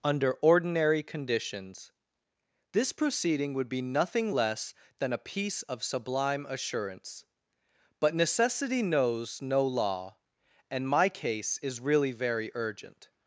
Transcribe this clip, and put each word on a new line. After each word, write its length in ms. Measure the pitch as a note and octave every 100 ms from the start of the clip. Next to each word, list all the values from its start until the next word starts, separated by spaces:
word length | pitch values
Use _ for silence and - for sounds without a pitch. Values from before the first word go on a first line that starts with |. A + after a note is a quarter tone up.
Under 300 | D3+ C#3+ C3+ C3
ordinary 640 | D#3 F3 F3 E3+ D#3 D#3
conditions 880 | D3+ D#3 C3 A#2 - G2+ F#2+ F#2 - _ _ _ _ _ _ _ _
this 200 | G3+ C4+
proceeding 600 | - D4+ - E3+ D3+ C#3+
would 140 | C3+ B2
be 140 | B2+
nothing 520 | B2+ C3+ F3+ A#3 A3
less 440 | D3 A2 A2 - _ _ _
than 120 | C3
a 60 | A#2+
piece 460 | - G3 G3+ -
of 200 | - A#2+
sublime 640 | - C3 A#2 C3 C#3 C#3+
assurance; 800 | C#3 C3+ - A#2+ G2+ F#2+ - - _ _ _ _ _ _ _ _
but 140 | D3+
necessity 680 | E3 E3+ - A#3+ - C#4 B3+
knows 580 | G3+ D3+ B2 A#2 A#2 -
no 240 | C3 C3+
law, 520 | C3+ B2+ G#2 F#2 F#2 _ _ _ _ _ _
and 180 | C3 C3
my 200 | D3 F#3+
case 500 | - C3+ A2 - -
is 200 | C#3 B2+
really 320 | C3 D3+ C#3
very 400 | A#2 B2 A#2 A2
urgent. 560 | A#2+ A2+ G#2 G2 - - _